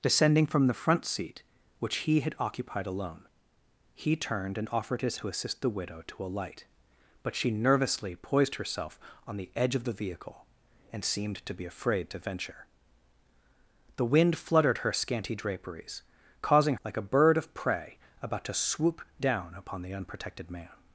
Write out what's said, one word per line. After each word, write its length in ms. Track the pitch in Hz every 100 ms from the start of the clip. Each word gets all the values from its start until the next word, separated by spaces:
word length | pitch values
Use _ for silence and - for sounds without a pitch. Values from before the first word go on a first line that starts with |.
Descending 460 | 135 - 151 151 156
from 180 | 151
the 80 | 131
front 320 | 117 - 165
seat, 380 | - - 82 - _ _ _ _
which 200 | 117 -
he 240 | - 156
had 120 | 131 -
occupied 480 | 117 - - 101 95
alone, 400 | 95 92 85 - _ _ _ _ _ _
he 220 | - 151
turned 420 | 160 - 104 95 98
and 100 | 110
offered 320 | 117 - 123
his 160 | 127 -
to 100 | 104
assist 360 | - 113 -
the 80 | 131
widow 340 | 104 85 82 -
to 180 | -
alight, 420 | 95 98 90 - - _ _ _ _ _
but 100 | 131
she 160 | - 123
nervously 640 | 107 123 135 131 - 101
poised 400 | 87 - 139 135
herself 460 | - 98 - 78 - - - -
on 100 | 104
the 140 | 92 -
edge 180 | 127
of 80 | 123
the 100 | 117
vehicle 540 | 101 101 85 - - - _ _ _ _
and 120 | 107
seemed 400 | - - 104 98
to 80 | -
be 120 | 90
afraid 440 | 87 - 123 101 85
to 120 | 90
venture. 460 | 101 92 - - - _ _ _ _ _ _ _ _ _ _ _ _ -
The 80 |
wind 340 | 120 151 170 156
fluttered 400 | - 160 147 113
her 140 | 113
scanty 420 | - - 117 101
draperies, 680 | 101 104 92 - 82 - - _ _ _ _
causing 360 | - 151 147 123
like 140 | 110 -
a 120 | 101
bird 280 | 135 160 156
of 160 | -
prey 460 | - 135 92 78 - - _
about 220 | 113 104
to 80 | -
swoop 480 | 98 - - 160 160 - -
down 340 | 135 110 87
upon 260 | 92 - 95
the 140 | 90
unprotected 560 | 98 92 - - - 87
man. 200 | 87 82 - _